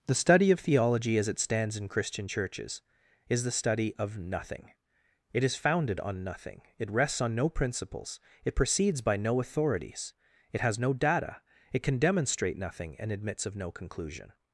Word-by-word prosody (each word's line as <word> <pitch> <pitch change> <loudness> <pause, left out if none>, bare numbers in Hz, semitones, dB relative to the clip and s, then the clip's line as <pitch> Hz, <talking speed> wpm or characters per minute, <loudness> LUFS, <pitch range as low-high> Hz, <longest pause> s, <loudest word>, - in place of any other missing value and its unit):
The 130 - +3
study 180 +9 +8
of 185 -2 +7
theology 120 -7 +3
as 105 - 0
it 105 - -3
stands 110 -1 0
in 100 -1 -7
Christian 100 +1 -3
churches, - - -5 0.5
is 120 +1 +1
the 125 - -2
study 110 -2 +1
of 105 0 -4
nothing; 95 0 -8 0.6
it 120 - +1
is 130 -1 +2
founded 150 - +1
on 95 -2 -6
nothing; 95 -3 -10 0.2
it 110 - -5
rests 130 +7 +2
on 115 -2 0
no 155 +7 +2
principles; 135 -6 -5 0.2
it - - -2
proceeds 195 -9 +3
by 105 -2 +2
no 115 +5 +1
authorities; 150 +4 -2 0.4
it - - -2
has 120 -2 +1
no 130 +3 +2
data; 125 - +1 0.3
it 130 - -1
can 135 -4 +1
demonstrate 165 -5 +2
nothing; 85 -3 -8
and 110 0 -6
admits 105 +1 -4
of 105 -1 -7
no 90 -3 -6
conclusion. - - -11
120 Hz, 180 wpm, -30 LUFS, 105-135 Hz, 0.6 s, study